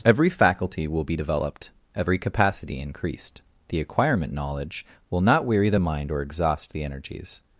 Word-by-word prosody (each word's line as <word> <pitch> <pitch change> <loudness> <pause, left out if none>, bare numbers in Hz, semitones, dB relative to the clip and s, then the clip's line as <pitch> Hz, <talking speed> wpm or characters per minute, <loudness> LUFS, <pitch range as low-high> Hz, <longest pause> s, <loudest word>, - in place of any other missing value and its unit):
Every 155 +10 +6
faculty 90 - +2
will 80 +1 -2
be 85 - -3
developed, 75 -2 -3 0.2
every 90 +1 +1
capacity 100 - 0
increased. 70 +1 -7 0.3
The - - -1
acquirement - - +1
knowledge 70 0 -6 0.2
will 90 0 0
not 120 +5 +5
weary 105 -2 +3
the 105 - +4
mind 75 -5 -1
or 70 -1 -1
exhaust 75 +2 -1
the 75 - -5
energies. 70 -2 -10
80 Hz, 160 wpm, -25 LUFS, 70-100 Hz, 0.3 s, Every